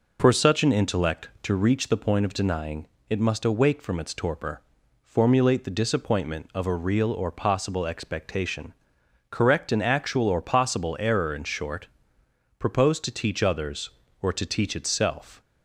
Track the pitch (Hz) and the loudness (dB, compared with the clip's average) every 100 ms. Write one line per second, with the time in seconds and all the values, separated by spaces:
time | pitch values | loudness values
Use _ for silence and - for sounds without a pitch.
0 | _ - 127 117 151 151 151 104 98 90 | _ 4 4 6 4 4 2 2 2 2
1 | 85 78 - _ - 98 107 135 - 110 | 0 -2 -10 _ -2 2 2 0 0 -2
2 | - 104 101 - 98 80 78 78 80 _ | 0 0 0 0 -2 0 -4 -8 -12 _
3 | _ 107 110 107 117 107 143 143 - 87 | _ 0 0 0 -2 2 2 0 -4 -6
4 | 80 - 87 78 76 76 _ _ _ _ | -6 -6 -6 -4 -8 -10 _ _ _ _
5 | _ - 117 131 127 127 - 92 113 143 | _ 2 4 4 4 2 -2 -4 -2 -2
6 | - 104 76 80 - 95 92 90 87 104 | 0 0 0 -8 -8 -6 -2 -2 0 0
7 | 107 92 90 - 107 95 - 92 82 85 | 0 -2 -6 -2 0 0 -2 -4 -4 -6
8 | - 80 - 95 90 - 78 - _ _ | -8 -10 -6 -4 -4 -6 -12 -20 _ _
9 | _ _ _ - 120 156 - 110 107 139 | _ _ _ 2 4 4 2 0 2 0
10 | - 135 110 87 - 127 127 101 85 78 | 0 0 2 0 2 0 2 -2 -4 -2
11 | 110 107 80 73 78 - 73 76 - _ | 0 0 0 -4 -6 -6 -6 -8 -12 _
12 | _ _ _ _ _ _ 113 - 139 156 | _ _ _ _ _ _ -2 4 4 2
13 | - - 110 95 101 78 76 73 - _ | -6 -4 -4 0 0 0 -4 -8 -12 _
14 | _ _ 95 - 90 - 101 85 - - | _ _ -4 -2 -4 -2 -2 -4 -4 0
15 | 104 - - - _ _ | -2 -2 -18 -20 _ _